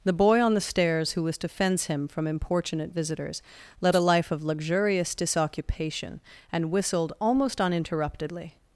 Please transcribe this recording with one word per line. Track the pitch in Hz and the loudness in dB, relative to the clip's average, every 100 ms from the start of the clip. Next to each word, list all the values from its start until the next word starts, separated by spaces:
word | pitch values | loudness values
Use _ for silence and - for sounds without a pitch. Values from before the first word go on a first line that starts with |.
The | 190 | 0
boy | 175 202 233 | 4 6 6
on | 233 | 4
the | 214 | 2
stairs, | - - 170 165 156 | 0 2 2 2 0
who | - | -2
was | 160 160 | -2 -4
to | 170 | -8
fence | - 190 185 | -2 0 0
him | - 147 143 | -2 -4 -4
from | - | -4
importunate | 156 156 - 175 - 160 156 | -2 -4 -2 -2 -2 -6 -4
visitors, | 170 156 151 143 - - - - - | -4 -4 -6 -6 -10 -14 -20 -20 0
led | 180 | 2
a | 180 | 4
life | 175 170 165 | 4 4 2
of | 156 | -4
luxurious | 156 156 156 180 208 190 165 | -2 -4 -2 0 2 0 -2
disoccupation, | - 170 170 156 - - - 156 - - - - - _ | -4 -2 0 0 -2 -6 -4 -4 -6 -10 -14 -16 -20 _
and | 170 160 | -4 0
whistled | 190 190 175 160 - | 0 0 -2 -2 -2
almost | 220 262 269 - | 2 2 2 0
uninterruptedly. | 185 170 156 160 147 - 151 175 165 _ _ | 0 0 -2 -2 -4 -4 -8 -8 -14 _ _